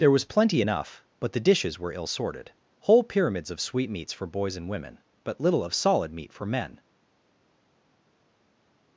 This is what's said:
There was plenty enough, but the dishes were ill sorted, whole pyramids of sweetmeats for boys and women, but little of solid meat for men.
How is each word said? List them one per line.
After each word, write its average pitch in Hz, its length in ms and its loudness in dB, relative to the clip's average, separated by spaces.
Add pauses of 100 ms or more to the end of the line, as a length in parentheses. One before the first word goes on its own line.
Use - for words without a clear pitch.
There 143 160 8
was - 80 0
plenty 208 360 2
enough, 98 460 -2 (140)
but 120 140 -4
the 120 80 -2
dishes 110 360 2
were 87 140 -6
ill 87 160 -6
sorted, 78 460 -8 (300)
whole 226 200 6
pyramids 127 480 0
of 85 80 -8
sweetmeats 120 540 -4
for 95 140 -8
boys 98 280 -4
and 87 140 -8
women, 78 300 -8 (260)
but 110 160 -6
little 151 240 2
of 87 100 -6
solid 104 380 0
meat 80 180 -12
for - 140 -12
men. 104 340 -6 (2250)